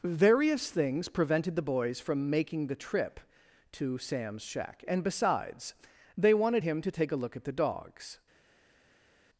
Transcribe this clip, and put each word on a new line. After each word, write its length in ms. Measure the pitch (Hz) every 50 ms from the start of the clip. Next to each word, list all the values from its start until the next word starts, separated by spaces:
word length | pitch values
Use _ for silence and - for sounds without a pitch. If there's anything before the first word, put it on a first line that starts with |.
| -
Various 680 | 175 170 151 190 208 226 269 302 311 302 247 - -
things 380 | - 175 147 135 131 160 175 -
prevented 460 | - - 165 139 156 160 160 185 165
the 60 | 175
boys 380 | 151 143 131 127 120 120 123 -
from 300 | - - 151 139 139 143
making 380 | 151 156 156 - - 156 147
the 80 | 131 139
trip 440 | - - - - 190 117 82 - - - _ _ _ _ _ _ _ _ _ -
to 260 | - 147 131 127 127
Sam's 420 | - - 143 127 113 107 104 110
shack, 420 | - - - 131 95 - - - -
and 160 | - 185 185 160
besides 720 | 190 - - 233 196 151 101 101 92 - - - - - _ - - - - - - -
they 160 | - 175 214 214
wanted 300 | 208 214 233 233 226
him 200 | 156 165 151 156
to 80 | 160 190
take 200 | - - 160 143
a 60 | 160
look 180 | 135 120 120 -
at 80 | -
the 100 | - 143
dogs. 680 | 131 147 156 131 90 85 82 92 - - - - - - _ _ _ _ _ _ _ _ _ _ _ _ _ _ _ _ _ _ _ _ _ _ _